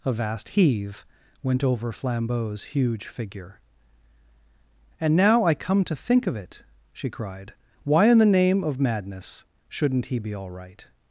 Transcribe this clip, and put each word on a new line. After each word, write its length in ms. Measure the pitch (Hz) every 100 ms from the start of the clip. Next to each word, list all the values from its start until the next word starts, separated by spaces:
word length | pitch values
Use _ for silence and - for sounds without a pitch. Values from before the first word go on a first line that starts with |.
A 100 | 139
vast 360 | 113 107 110 -
heave 560 | 208 170 107 101 101 - _ _ _
went 200 | 131 127
over 280 | 135 120 117
Flambeau's 720 | - 131 120 113 120 110 104
huge 440 | - 143 127 110 -
figure. 520 | - 104 98 87 - _ _ _ _ _ _ _ _ _ _ _ _ _ _
"And 160 | 160
now 280 | 160 202 233
I 80 | 185
come 300 | 151 - 196
to 100 | 185
think 320 | 151 - 247 -
of 80 |
it," 260 | 113 90 - _ _ _
she 160 | - 127
cried, 440 | - 104 95 98 _ _ _
"why 240 | 143 151 220
in 100 | 233
the 80 |
name 380 | 214 185 185 190
of 160 | 165 131
madness 680 | 131 110 95 95 - - - _ _
shouldn't 400 | - 143 131 -
he 120 | 123
be 140 | 104
all 180 | 101 95
right? 340 | 90 92 92 - _ _